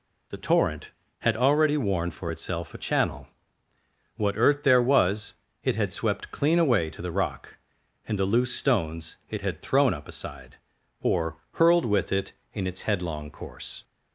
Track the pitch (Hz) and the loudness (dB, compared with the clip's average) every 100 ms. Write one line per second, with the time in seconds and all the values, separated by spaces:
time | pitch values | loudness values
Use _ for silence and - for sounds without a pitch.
0 | _ _ _ 101 - 170 92 78 - _ | _ _ _ -10 2 2 2 -2 -12 _
1 | _ _ 117 110 131 147 156 151 104 90 | _ _ 0 2 2 4 2 2 2 2
2 | 87 - 87 82 - 85 82 - - 147 | 0 -2 -6 -4 -4 -4 -4 -8 -2 0
3 | 101 69 67 _ _ _ _ _ _ _ | 0 -2 -14 _ _ _ _ _ _ _
4 | _ - 101 101 127 143 139 127 120 139 | _ -2 -2 4 2 4 4 4 4 4
5 | 90 107 - - _ _ - 98 101 - | 4 0 -8 -12 _ _ -2 0 -2 0
6 | 110 98 - - 147 170 156 107 80 - | -2 -2 -8 -2 2 2 4 2 0 -4
7 | 87 85 80 69 - - _ _ _ _ | -4 0 -2 -4 -18 -20 _ _ _ _
8 | - 101 98 117 123 - 143 110 80 82 | -4 -2 2 2 0 -2 2 2 0 -6
9 | 80 - _ 104 95 85 - 135 139 76 | -10 -16 _ -6 -4 -6 0 2 2 0
10 | - - 78 69 64 - _ _ _ _ | -6 -8 -8 -10 -16 -20 _ _ _ _
11 | 127 92 82 - _ - 165 175 127 101 | 0 0 -2 -6 _ 2 4 4 2 0
12 | 87 98 95 _ _ 110 92 90 - 101 | 2 -2 -4 _ _ -6 -4 -4 -2 -2
13 | 85 78 76 - 78 62 - - _ _ | -2 -4 -8 -10 -12 -10 -12 -12 _ _
14 | _ | _